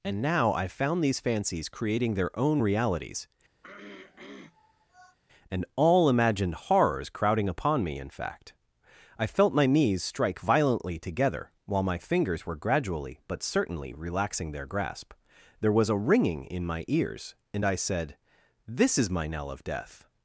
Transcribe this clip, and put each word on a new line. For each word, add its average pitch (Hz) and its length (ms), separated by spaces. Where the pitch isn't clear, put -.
And 196 180
now 135 320
I 92 140
found 156 360
these 135 160
fancies 101 500
creating 113 460
their 92 220
own 147 260
realities, 101 680
and 92 160
all 165 320
imagined 113 460
horrors 82 560
crowding 104 380
upon 139 360
me 71 140
in 65 120
fact. - 440
I 113 80
felt 196 280
my 143 120
knees 131 380
strike - 360
violently 113 600
together, 90 520
while 98 160
my 92 160
fingers 117 480
were 82 100
gradually 87 720
but - 160
certainly 76 500
relaxing 85 580
their 71 140
grasp. 90 480
There 107 120
was 107 180
a 104 80
ringing 104 480
in 90 200
my 82 220
ears, 123 480
and 104 140
I 98 100
said, 85 420
"This 156 320
is 107 120
my 85 160
knell 76 240
of 67 140
death!" - 420